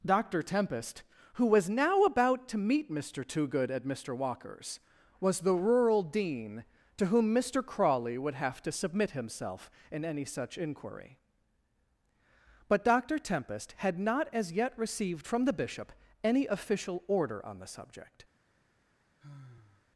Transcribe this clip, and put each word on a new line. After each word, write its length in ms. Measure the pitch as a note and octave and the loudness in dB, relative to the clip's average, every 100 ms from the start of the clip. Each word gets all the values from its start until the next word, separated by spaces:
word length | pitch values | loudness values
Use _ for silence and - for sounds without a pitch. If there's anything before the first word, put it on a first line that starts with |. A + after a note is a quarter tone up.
Doctor 360 | - G3 G#3 E3+ | 4 2 2 -4
Tempest, 640 | D3 G3+ G3+ A#2+ - - - _ - | 0 -2 0 -4 -6 -14 -20 _ -16
who 100 | - | 0
was 240 | A#3+ G#3+ F3 | 6 6 6
now 340 | A3+ D4+ G4 | 2 4 6
about 420 | G4 B3+ B3 B3+ B3+ | 6 6 4 2 -2
to 100 | A3 | -2
meet 320 | G3+ D4 D4+ | 2 0 0
Mister 340 | D3 C#3+ - | -6 -6 -8
Toogood 460 | B2+ D#3 C#3+ C#3 B2 | -4 -2 0 0 0
at 160 | C3 | -2
Mister 300 | C3 C3 - | -4 -6 -6
Walker's, 640 | B2 C3+ A#2 - G2+ - - _ _ _ _ | -4 -4 -4 -10 -14 -12 -12 _ _ _ _
was 220 | F#3+ F#3 | 0 2
the 120 | F3 | 2
rural 480 | F3+ G3 B3 A#3 G#3+ | 2 4 4 6 4
dean 640 | E3+ G#3 F#3+ B2+ G#2+ A2 - _ _ - | 2 -2 0 -4 -6 -10 -14 _ _ -2
to 100 | F#3+ | 4
whom 260 | A#3 A3 | 4 6
Mister 280 | A#3 B3+ C4+ | 2 2 -4
Crawley 560 | C4 - F3 C3 A#2+ A#2+ | -4 2 4 4 0 -2
would 160 | D3 | -4
have 300 | C3+ C#3 - | -2 -4 -4
to 80 | E3+ | -8
submit 400 | - F#3 F#3 G#3 | -4 -4 0 -2
himself 580 | C#3 A2+ - G#2+ F#2 - - - | -2 -8 -8 -8 -8 -14 -20 -12
in 120 | D#3 | -8
any 220 | D#3+ D3 | -6 -6
such 320 | C3+ - A#2+ - | -6 -6 -8 -6
inquiry; 600 | D#3+ C3+ G#2+ - G1+ C3 _ _ _ _ _ _ _ _ _ _ _ _ _ - - | -6 -6 -10 -12 -16 -20 _ _ _ _ _ _ _ _ _ _ _ _ _ -20 0
but 160 | G3+ | 2
Doctor 360 | A#3+ A#3+ - D4+ | 6 4 2 -4
Tempest 560 | - E3 A#2+ G#2+ - - | -2 -4 -4 -8 -10 -4
had 220 | F#3+ F3 | -2 0
not 280 | G#3 B3+ D#4 | 0 0 -2
as 180 | A3+ F3+ | -2 -2
yet 240 | E3+ B3+ | -2 -2
received 520 | - A3 - G3 E3 - | -2 -6 -2 -4 -4 -4
from 180 | A#3 | 0
the 80 | B3+ | 0
bishop 380 | E3+ B2 - G#2 - - _ | 0 -4 -6 -12 -16 -20 _
any 240 | G#3+ B3+ C#4 | 2 2 2
official 560 | G3+ - G3 - F3+ | -2 -2 -2 -2 -6
order 400 | - G3+ C#3 G#2 | 0 0 0 -4
on 140 | - F#2+ | -10 -12
the 80 | F#2 | -14
subject. 520 | - - - - _ - _ _ _ _ _ _ _ _ _ D3 C#3+ C3 A#2 G#2 G2+ _ | -14 -16 -16 -18 _ -20 _ _ _ _ _ _ _ _ _ -20 -20 -20 -20 -20 _ _